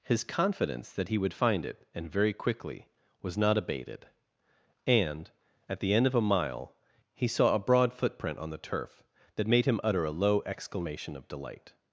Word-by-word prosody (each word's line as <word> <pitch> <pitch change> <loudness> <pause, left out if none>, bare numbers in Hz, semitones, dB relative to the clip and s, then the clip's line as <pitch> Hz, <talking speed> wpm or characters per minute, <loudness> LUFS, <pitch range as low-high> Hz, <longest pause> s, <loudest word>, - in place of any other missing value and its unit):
His 120 -2 +1
confidence 170 - -1
that - - -4
he 110 - +1
would 95 -1 -1
find - - +1
it, - - -9
and 85 -1 -7
very 105 +5 +3
quickly, - - -5 0.3
was 90 0 -6
not 105 0 +4
abated, 65 - -6 0.8
and, 85 -11 +3 0.4
at - - -4
the 100 +1 +1
end 115 +4 +5
of 130 - +2
a 120 - +4
mile, 90 - 0 0.4
he 125 -2 -1
saw 115 -1 +4
a - - +2
broad 125 +4 +4
footprint 125 - -3
on 80 +1 -7
the 80 - -8
turf - - -7 0.3
that 105 0 -1
made 120 +1 +5
him 120 -7 +2
utter 95 -6 +2
a 75 - -1
low 100 +5 +3
exclamation 75 -3 -6
of 65 - -14
delight. 70 -2 -11
105 Hz, 185 wpm, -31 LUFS, 80-115 Hz, 0.8 s, end